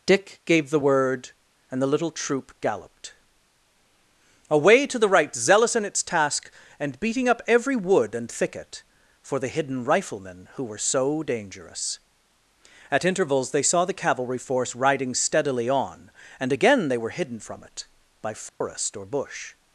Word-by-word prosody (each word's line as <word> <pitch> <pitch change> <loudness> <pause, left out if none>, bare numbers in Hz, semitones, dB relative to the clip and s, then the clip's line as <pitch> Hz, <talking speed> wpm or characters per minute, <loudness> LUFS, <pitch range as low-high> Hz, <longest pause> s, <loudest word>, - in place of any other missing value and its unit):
Dick 195 +1 +2
gave 160 -5 +3
the 155 - +3
word 135 -3 +1 0.4
and 130 +1 -4
the - - +2
little 150 +3 -1
troop 140 -3 -5
galloped - - -7 1.4
away 205 - +7
to 250 0 -4
the 215 -2 +4
right, 150 -7 +4
zealous 205 - +5
in 230 -3 0
its 195 - 0
task 150 -4 0 0.3
and 140 -3 -7
beating 245 +4 -1
up 235 - +2
every 240 +4 +3
wood 195 - +2
and 115 0 -7
thicket - - -6 0.4
for 135 - -5
the 130 -1 -4
hidden 135 -3 -5
riflemen 95 - -3
who 135 - -7
were 105 -4 -11
so 140 +7 0
dangerous. 100 -10 -6 0.9
At - - +1
intervals 175 -8 0
they 145 - 0
saw 175 +6 +5
the 195 +2 -3
cavalry 125 -6 -2
force 125 0 -3
riding 135 0 +1
steadily 140 -4 +1
on, 135 -1 -3 0.3
and 130 +1 -2
again 230 - +4
they 125 - 0
were 115 -1 -6
hidden 120 -11 -7
from - - -14
it - - -13 0.3
by - - -7
forest - - -6
or 95 - -12
bush. - - -8
140 Hz, 160 wpm, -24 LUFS, 125-185 Hz, 1.4 s, away